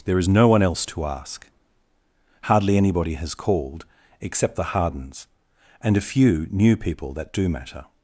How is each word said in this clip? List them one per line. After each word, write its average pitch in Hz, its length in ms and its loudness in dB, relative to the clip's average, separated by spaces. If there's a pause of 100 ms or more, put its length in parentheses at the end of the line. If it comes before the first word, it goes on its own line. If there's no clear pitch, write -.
There 92 140 2
is 90 100 0
no 107 200 6
one 110 140 4
else 87 240 0
to - 180 -10
ask. 69 440 -12 (960)
Hardly 101 320 2
anybody 87 380 2
has 76 200 -8
called, 80 500 -4 (360)
except - 360 -6
the 87 180 -6
Hardens, 71 520 -6 (560)
and 107 140 2
a 101 40 2
few 98 500 2
new 107 260 4
people 73 380 -8
that 76 180 -10
do 95 160 0
matter. 67 360 -8 (200)